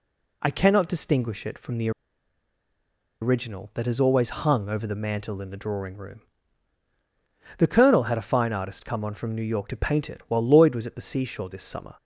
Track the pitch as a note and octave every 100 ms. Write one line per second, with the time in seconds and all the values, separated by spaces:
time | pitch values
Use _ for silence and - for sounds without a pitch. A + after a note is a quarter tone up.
0 | _ _ _ _ C#3+ - G3 G3+ E3+ E3+
1 | - C3+ A#2 G#2 - - - A#2 A2+ -
2 | _ _ _ _ _ _ _ _ _ _
3 | _ _ A#2 B2+ A#2+ F#2+ G2 - A#2 A#2+
4 | C3 C3 A#2+ - D#3 B2+ G2+ G#2+ A2 G#2
5 | G#2+ G#2 G2+ G2 G2 G2 G#2+ G2+ F#2+ G2
6 | G2 G#2 _ _ _ _ _ _ _ _
7 | _ _ _ _ - - E3+ - C4+ G3
8 | A2+ A2+ - B2+ A#2 G#2 F#2+ - - A2+
9 | G#2 G#2+ A2+ A2+ A2 A2 G2 - - D3+
10 | - - _ A2+ A#2 D3 D#3+ B2+ A2+ -
11 | - C3+ C3 - F#2+ F#2 - - - -